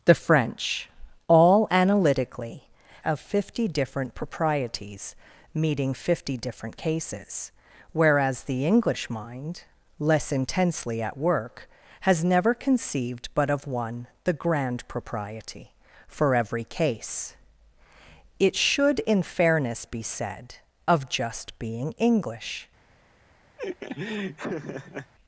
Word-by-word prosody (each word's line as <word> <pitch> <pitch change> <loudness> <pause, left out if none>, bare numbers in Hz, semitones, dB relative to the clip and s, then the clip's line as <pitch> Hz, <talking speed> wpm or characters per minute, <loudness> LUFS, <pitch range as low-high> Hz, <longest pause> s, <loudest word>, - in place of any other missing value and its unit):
The - - +10
French, - - +2 0.4
all 175 +6 +8
analytically, 155 - +2 0.4
of 155 -3 -1
fifty 205 +3 -2
different 135 -5 -3
proprieties, 125 -10 -3 0.4
meeting 145 -4 0
fifty 140 -2 -2
different 115 -2 -9
cases, 155 - -5 0.4
whereas 145 -5 +4
the 135 -1 -2
English 225 - +2
mind, 125 +9 -9 0.4
less 155 0 +2
intensely 135 -4 -1
at 110 +5 -5
work, 145 -7 -1 0.3
has 180 -3 +3
never 180 +6 +4
conceived 140 - -1
but 145 -1 +2
of 145 0 -2
one 120 -1 -5 0.2
the 180 - +3
grand 140 -7 -2
propriety, 110 -3 -9 0.4
for 145 -4 +2
every 115 -1 0
case, 140 -3 -3 1.1
it 195 -1 +4
should 285 -1 +4
in 215 -4 +2
fairness 160 -10 +1
be 115 -2 -9
said, 115 +2 -7 0.3
of 150 -7 +3
just 115 -1 -4
being 120 +6 -6
English. 230 -1 0
140 Hz, 100 wpm, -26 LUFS, 120-170 Hz, 1.1 s, The